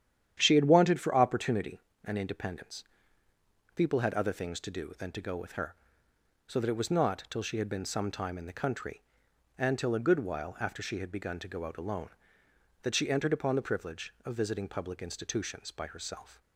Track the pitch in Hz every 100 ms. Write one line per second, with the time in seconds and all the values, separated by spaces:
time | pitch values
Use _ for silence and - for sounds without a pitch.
0 | _ _ _ - - 151 143 170 175 175
1 | 160 131 123 120 - 110 85 - _ _
2 | - 104 95 - 95 87 - - - _
3 | _ _ _ _ _ _ _ - 165 131
4 | 120 104 101 95 87 87 - 92 78 87
5 | 92 101 98 90 87 - 80 - _ _
6 | _ _ _ _ _ 131 113 113 110 175
7 | 127 95 - 117 104 113 104 98 92 107
8 | 101 - 92 90 85 - 139 120 - -
9 | _ _ _ _ _ - 127 131 127 113
10 | 127 170 95 76 80 - 107 - - 101
11 | 92 98 95 87 90 92 82 82 90 98
12 | 78 - _ _ _ _ _ _ 127 -
13 | 139 139 151 151 135 135 - 104 85 85
14 | - _ - 117 104 107 98 - 87 90
15 | 87 - - 113 95 - - - 80 -
16 | - - - - _